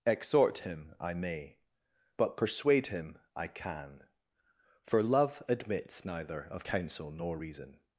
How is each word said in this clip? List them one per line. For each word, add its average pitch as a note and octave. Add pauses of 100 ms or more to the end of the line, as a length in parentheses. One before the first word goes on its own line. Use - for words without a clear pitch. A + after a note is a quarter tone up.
Exhort A#2+
him D#2+
I F2
may, E2+ (580)
but -
persuade C#3
him D#2+ (160)
I E2+
can; C#2+ (760)
for A2
love C3+
admits -
neither D#2+
of -
counsel E2+
nor E2
reason. C#2+ (200)